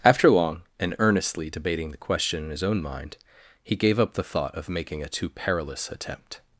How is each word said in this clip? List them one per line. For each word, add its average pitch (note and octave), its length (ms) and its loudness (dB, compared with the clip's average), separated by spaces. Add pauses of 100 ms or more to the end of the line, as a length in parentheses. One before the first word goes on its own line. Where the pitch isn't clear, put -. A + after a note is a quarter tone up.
After C#3 260 8
long E2+ 340 4 (140)
and F2+ 200 -4
earnestly F#2 520 2
debating D#2+ 440 -4
the C#2+ 60 -14
question E2+ 480 -2
in D#2 40 -8
his E2+ 140 -4
own G2 180 0
mind C#2 360 -10 (460)
he G#2+ 120 -2
gave G#2+ 240 2
up G#2+ 140 2
the F#2 100 -4
thought D2 320 -4
of E2 160 -8
making E2 320 -6
a C#2+ 80 -8
too E2+ 200 -6
perilous D#2+ 600 -6
attempt. - 520 -12 (180)